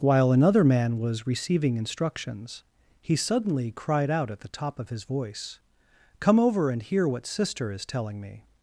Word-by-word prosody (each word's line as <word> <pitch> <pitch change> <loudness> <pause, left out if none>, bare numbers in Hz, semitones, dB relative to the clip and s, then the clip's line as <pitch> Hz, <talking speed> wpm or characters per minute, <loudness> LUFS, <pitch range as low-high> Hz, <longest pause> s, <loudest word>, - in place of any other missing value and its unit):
While 135 -2 +5
another 185 - +7
man 120 -3 +4
was 115 0 -4
receiving 135 +1 0
instructions 115 -2 -6 0.4
he 165 - +1
suddenly 160 - -1
cried 145 +5 -1
out 155 -7 -1
at 100 - -12
the - - -15
top 145 -2 -8
of 120 - -9
his 115 -4 -8
voice: 125 -4 -7 0.6
"Come 205 +5 +6
over 205 - +3
and 120 -2 -4
hear 175 - 0
what 125 -2 -5
Sister 140 - -3
is 95 0 -8
telling 105 -4 -7
me." 105 +2 -16
130 Hz, 175 wpm, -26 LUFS, 115-160 Hz, 0.6 s, another